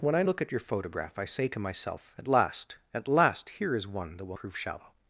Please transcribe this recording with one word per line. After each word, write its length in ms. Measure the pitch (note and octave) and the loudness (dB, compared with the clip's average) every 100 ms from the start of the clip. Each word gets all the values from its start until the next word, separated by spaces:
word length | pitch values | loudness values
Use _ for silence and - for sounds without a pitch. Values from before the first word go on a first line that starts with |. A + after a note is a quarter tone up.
When 140 | D3 | 4
I 80 | E3 | 4
look 200 | F#3+ F#3 | 2 0
at 80 | - | -2
your 120 | B2 | -2
photograph, 580 | - G#2 F#2 E2+ D#2 - | -2 -2 -2 -4 -6 -6
I 60 | |
say 240 | G2 - C3 | -4 0 0
to 100 | A#2 | 0
myself, 540 | G2 F#2 - F2+ - - | -2 -2 -4 -6 -12 -10
"At 80 | |
last, 520 | B2+ C3 F2+ - - - _ | 4 6 6 0 -6 -12 _
at 160 | - C3+ | -6 2
last 400 | D3 D#3 F#2 - | 6 6 2 -8
here 260 | - G3 | -6 -2
is 100 | A#2 | 0
one 300 | G2 G2 E2+ | -2 -6 -6
that 80 | F2 | -8
will 140 | F#2+ | -10
prove 220 | F#2 G#2 - | -8 -8 -6
shallow." 340 | - D#2+ - _ | -6 -6 -12 _